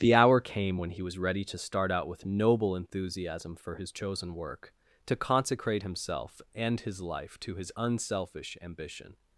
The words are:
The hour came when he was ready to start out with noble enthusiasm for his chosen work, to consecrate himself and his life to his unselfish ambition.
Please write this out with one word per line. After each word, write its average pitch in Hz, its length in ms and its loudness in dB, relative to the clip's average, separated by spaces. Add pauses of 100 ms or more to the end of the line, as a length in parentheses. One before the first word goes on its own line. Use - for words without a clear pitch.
The 117 140 8
hour 123 240 10
came 98 400 -2
when 87 140 -4
he 90 120 -8
was 90 160 -6
ready 92 240 0
to 90 160 -8
start 95 320 -2
out 87 160 0
with 87 180 -10
noble 104 520 4
enthusiasm 87 800 -6
for 85 180 -10
his 92 160 -8
chosen 95 420 -6
work, 82 400 -10 (340)
to 127 100 0
consecrate 123 680 0
himself 85 600 -6 (120)
and 113 240 0
his 95 220 -6
life 78 400 -8
to - 140 -8
his 85 220 -8
unselfish 107 840 -4
ambition. 80 580 -12 (200)